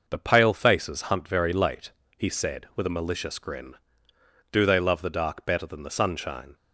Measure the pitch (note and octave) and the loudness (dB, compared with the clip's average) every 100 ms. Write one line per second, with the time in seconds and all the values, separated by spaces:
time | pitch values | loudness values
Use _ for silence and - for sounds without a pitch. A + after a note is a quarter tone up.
0 | _ - - A#2+ A2+ G2 B2 F#2+ - C#2+ | _ -10 4 6 6 4 4 4 0 -10
1 | - F#2+ D#2+ F#2 E2+ F#2 F2 - - _ | -4 -4 0 0 0 2 0 -2 -16 _
2 | _ _ G2 - E2 C2+ - - F2+ E2+ | _ _ -6 -4 -6 -6 -10 -6 -4 -4
3 | E2+ F2 D2+ - - C2+ B1+ B1+ _ _ | -4 -6 -6 -10 -10 -12 -12 -20 _ _
4 | _ _ _ _ _ G#2+ G2 F#2 F2+ E2+ | _ _ _ _ _ 2 4 4 4 0
5 | F2+ E2 D#2+ - - F2 E2 D2 C#2+ - | -2 -4 -4 -4 -4 -4 -4 -12 -10 -2
6 | G2+ E2 - C2 C2+ - _ | -2 -2 -8 -10 -14 -20 _